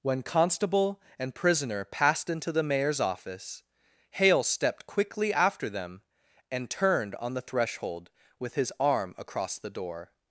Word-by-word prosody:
When 130 -1 -1
constable 195 - +2 0.2
and 130 0 -5
prisoner 140 - +2
passed 145 +7 +2
into 165 -1 -3
the 160 0 +2
mayor's 145 0 +1
office, 95 -2 -4 0.5
Hale 195 -1 +6
stepped - - 0
quickly 210 +1 0
after 190 - +2
them 95 -2 -8 0.5
and 125 -2 -5
turned 185 - +2
on 120 +2 -6
the 125 0 -6
threshold 90 -8 -3 0.3
with 125 -1 -7
his 135 -4 0
arm 135 -10 +2
across - - -5
the - - -9
door. 85 -1 -9
135 Hz, 145 wpm, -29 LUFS, 110-175 Hz, 0.5 s, Hale